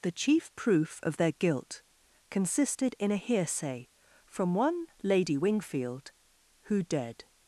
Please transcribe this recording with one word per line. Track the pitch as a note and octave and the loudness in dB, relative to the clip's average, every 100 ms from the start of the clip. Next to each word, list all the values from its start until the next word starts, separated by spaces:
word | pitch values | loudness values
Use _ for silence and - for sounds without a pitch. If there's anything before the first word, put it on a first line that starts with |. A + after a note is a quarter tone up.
The | F#3+ | -4
chief | - - D#4+ - | -2 2 2 2
proof | - - E3+ D#3 - | -4 4 4 2 -2
of | - D3 | -6 0
their | E3 | 0
guilt | - F#3 C3+ - - _ _ _ _ _ | 2 0 0 -4 -18 _ _ _ _ _
consisted | G3 F#3 - C#4 - C4 - | -2 0 2 0 0 -2 0
in | G3+ | -2
a | G#3 | -2
hearsay | - A3+ E3 - D3+ B2 B2 _ _ - | 0 0 0 -4 -6 -8 -12 _ _ -20
from | _ - F3+ | _ -2 0
one | F3+ C#4 F4 E4 _ | 2 0 0 -8 _
Lady | G3 F#3+ F3+ | 2 2 2
Wingfield, | C#3 F#3 G#3+ - C#3 B2 B2+ - _ _ _ _ _ | 0 2 0 -2 -4 -4 -8 -14 _ _ _ _ _
who | - G3+ | -2 -2
dead. | F3 D3+ A#2 A#2 - _ | 0 -4 -4 -12 -20 _